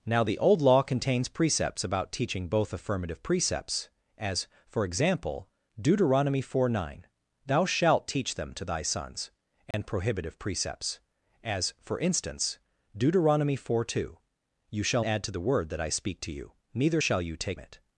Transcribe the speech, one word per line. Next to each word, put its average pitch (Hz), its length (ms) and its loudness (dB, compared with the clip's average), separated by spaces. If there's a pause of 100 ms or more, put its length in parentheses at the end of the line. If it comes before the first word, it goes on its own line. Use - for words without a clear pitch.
Now 117 180 2
the 104 160 0
Old 175 220 6
Law 131 200 8
contains 127 480 0
precepts - 540 0
about 95 280 -2
teaching 95 360 -4
both 107 260 0
affirmative 90 480 -4
precepts - 680 -2 (280)
as, 98 300 -4 (200)
for 113 160 0
example, 87 640 -2 (320)
(Deuteronomy 139 640 4
four 127 280 0
nine), 85 360 -2 (400)
"Thou 147 200 2
shalt 165 420 2
teach - 260 -4
them 76 220 -6
to - 100 -8
thy 82 160 -4
sons" 71 480 -6 (380)
and 104 180 -6
prohibitive 90 540 -4
precepts, - 600 -6 (420)
as, 98 360 -4
for - 200 -4
instance, 135 580 -2 (400)
(Deuteronomy 151 580 4
four 117 300 -2
two), - 320 -4 (540)
"You 107 100 -2
shall 113 240 0
add 107 180 0
to - 80 -8
the 90 160 -4
word 107 220 0
that 80 100 -6
I 80 120 -2
speak - 300 -4
to 82 120 -8
you, 71 220 -12 (200)
neither 156 260 2
shall 110 220 0
you 82 160 -4
take 87 240 -6
it." - 220 -20 (180)